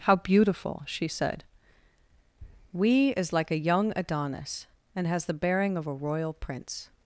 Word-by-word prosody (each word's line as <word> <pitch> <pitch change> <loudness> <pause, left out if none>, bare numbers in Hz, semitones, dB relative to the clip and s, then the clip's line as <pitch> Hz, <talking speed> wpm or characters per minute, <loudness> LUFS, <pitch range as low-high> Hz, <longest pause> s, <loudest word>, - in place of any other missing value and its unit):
"How 195 - +8
beautiful!" 195 -1 +3
she 165 - -3
said. 155 - -3 1.3
"We 250 +9 +5
is 185 -9 -2
like 165 -1 0
a 160 - +2
young 175 +7 +2
Adonis, 150 -6 -4 0.3
and 180 -1 -2
has 170 -1 -1
the 170 -4 -4
bearing 185 +2 +1
of 160 - -5
a 145 - -4
royal 155 +3 -3
prince! 140 -4 -9
175 Hz, 155 wpm, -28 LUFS, 155-195 Hz, 1.3 s, How